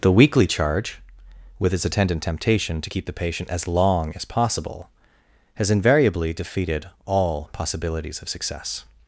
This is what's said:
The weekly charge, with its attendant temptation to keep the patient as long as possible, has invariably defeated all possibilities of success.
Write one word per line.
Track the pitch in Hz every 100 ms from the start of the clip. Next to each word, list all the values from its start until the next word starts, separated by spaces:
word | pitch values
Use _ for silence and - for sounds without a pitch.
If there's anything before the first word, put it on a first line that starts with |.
The | 95
weekly | 95 147 135 92
charge, | - 76 80 - - - - - - - -
with | 92
its | 90
attendant | 90 104 95 82
temptation | 85 78 - 110 - 80
to | -
keep | 92
the | - -
patient | 85 82 -
as | 87 -
long | 85 95 90 78
as | -
possible, | - - 117 - - - - _ _ _ _ _ _
has | - 101
invariably | 104 101 147 123 85 82
defeated | 80 85 - 85 78 73 _
all | - 98 90 76 76
possibilities | - 80 82 85 80 78 -
of | -
success. | - - 71 - - - _